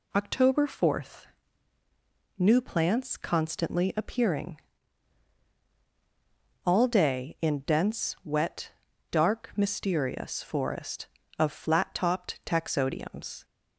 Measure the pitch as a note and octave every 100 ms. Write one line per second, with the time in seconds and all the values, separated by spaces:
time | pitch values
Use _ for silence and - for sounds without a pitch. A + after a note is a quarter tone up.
0 | _ G3 - - B3+ C4+ D4 - E3 -
1 | - - - _ _ _ _ _ _ _
2 | _ _ _ - F#3 B3 B3 E3+ E3 A#3
3 | - - - E3 D#3+ - - - F#3 -
4 | - - A3+ C#3+ - D3+ _ _ _ _
5 | _ _ _ _ _ _ _ _ _ _
6 | _ _ _ _ _ _ - F#3+ B3 A3
7 | D3+ C3 C3 - D#3+ D3 - D3+ G3+ A3+
8 | - - D#3+ D3+ E3 - - _ _ _
9 | _ C#3+ E3+ A3+ - - G3+ - G3 E3+
10 | C3 - - - - D3 C3 C#3+ D3 -
11 | - _ _ - D#3 - - D#3+ - -
12 | F3 F#3 - - - E3 - - C3+ -
13 | - - - - _ _ _